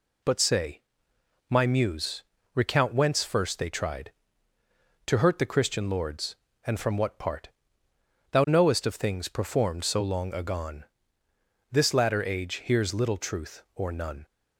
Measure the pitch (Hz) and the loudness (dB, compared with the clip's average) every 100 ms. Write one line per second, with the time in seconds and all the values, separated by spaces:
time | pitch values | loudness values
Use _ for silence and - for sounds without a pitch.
0 | _ _ - 127 - 104 78 - _ _ | _ _ -2 0 2 0 -2 -10 _ _
1 | _ _ _ _ _ 123 127 127 113 78 | _ _ _ _ _ 2 4 2 2 -2
2 | - - _ _ _ - 117 147 123 117 | -8 -10 _ _ _ -2 2 2 2 2
3 | 147 143 - 110 92 - 85 - 80 69 | 2 0 0 0 -2 -4 -6 -4 -4 -6
4 | - _ _ _ _ _ _ _ _ _ | -12 _ _ _ _ _ _ _ _ _
5 | - 120 165 175 127 - 127 - 101 95 | 0 4 4 2 0 2 2 -2 -2 -2
6 | 78 76 - - _ _ - 110 117 104 | -2 -6 -10 -10 _ _ -6 -2 -2 0
7 | 107 _ - 73 - _ _ _ _ _ | -2 _ -6 -6 -12 _ _ _ _ _
8 | _ _ _ 135 147 160 175 120 113 - | _ _ _ 2 6 6 6 4 -2 -2
9 | 107 92 - - 98 139 104 85 - 104 | -4 -2 -6 -6 -2 0 0 0 -2 0
10 | 98 92 92 87 87 90 80 73 - _ | 0 -2 -4 -6 -4 -4 -6 -12 -18 _
11 | _ _ _ _ _ _ _ 135 147 131 | _ _ _ _ _ _ _ 0 2 2
12 | 113 104 104 95 90 - - 120 101 101 | 2 0 -2 -4 -4 -8 0 2 2 -2
13 | 120 101 - 92 78 - _ - 92 85 | -2 -2 -4 -6 -8 -16 _ -6 -6 -4
14 | 80 73 76 _ _ | -8 -8 -16 _ _